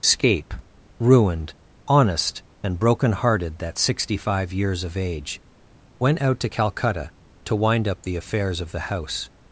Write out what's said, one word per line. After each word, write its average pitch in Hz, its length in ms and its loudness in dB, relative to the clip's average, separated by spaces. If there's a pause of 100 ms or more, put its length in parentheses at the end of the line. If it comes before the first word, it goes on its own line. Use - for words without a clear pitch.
Scape, - 520 0 (440)
ruined, 101 540 4 (340)
honest, 131 540 2 (220)
and 90 160 -2
broken 117 320 4
hearted 90 480 0
that 82 200 -8
sixty - 380 -2
five 95 380 -2
years 95 320 -2
of 87 100 -8
age, 87 460 -6 (580)
went 135 220 2
out 135 180 2
to 113 100 -2
Calcutta 98 640 -2 (340)
to 110 100 0
wind 110 320 2
up 92 160 -4
the 90 120 -6
affairs 92 460 -2
of 82 100 -8
the - 200 -8
house. - 400 -8 (200)